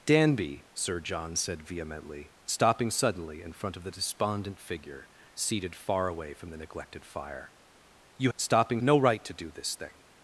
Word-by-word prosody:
"Danby," 150 - +5
Sir 85 - -1
John 80 +1 -5
said 85 -2 0
vehemently, 75 -2 -10
stopping 115 +1 +4
suddenly 85 -7 0
in 85 -1 -12
front 95 +1 -6
of 90 - -15
the 95 - -8
despondent 100 +1 -2
figure - - -10 0.3
seated 95 -6 -1
far 95 +3 0
away 80 -5 -7
from 85 - -15
the 80 - -12
neglected 80 0 -12
fire," - - -10 0.6
you 130 -1 +3
stopping 115 +1 +4
no 145 +3 +8
right 125 -6 +5
to - - -9
do 85 -2 -10
this 80 - -4
thing." - - -14
90 Hz, 165 wpm, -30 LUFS, 80-115 Hz, 0.6 s, no